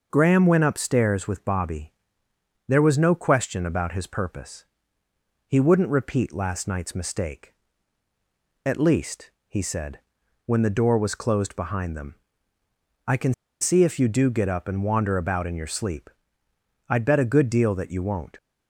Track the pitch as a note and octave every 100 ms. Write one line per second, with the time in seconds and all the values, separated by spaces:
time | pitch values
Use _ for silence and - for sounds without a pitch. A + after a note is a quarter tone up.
0 | _ C#3 D#3+ F#3 F3+ E3+ D3+ - - B2
1 | A2 G2+ - F#2+ - F#2+ F2 D#2 D#2 _
2 | _ _ _ _ _ _ - C3+ D#3 C#3
3 | E3 E3+ - C3 - F#2+ F2 F2 F2 F#2
4 | - - F2+ C#2+ C2+ - _ _ _ _
5 | _ _ _ _ _ C3+ C#3 F3+ D3+ C#3
6 | - C3+ G#2+ E2+ F#2 F2+ - F2+ E2+ F#2
7 | E2+ - E2+ C#2+ - _ _ _ _ _
8 | _ _ _ _ _ _ C#3 B2+ D#3+ A2+
9 | - - - _ _ G#2 F2+ F2 D2 C#2
10 | _ _ _ _ - A#2 A2 G2 A#2 A#2
11 | G#2 - - G#2 G2 - E2 G2 F2 D#2
12 | C#2+ D#2 _ _ _ _ _ _ _ _
13 | - C3 C#3+ A#2+ _ _ - F3+ F3 -
14 | B2 A#2 C3+ A2+ F#2+ F2+ G2 F#2+ G2+ A2
15 | G2+ F#2+ E2+ F#2 F2 E2+ D#2 - G#2+ D2
16 | - _ _ _ _ _ _ _ _ B2
17 | A2+ D3 A#2+ C#3+ B2+ A#2 A2+ F#2+ F2 F2+
18 | F#2+ F#2+ C#2 - _ _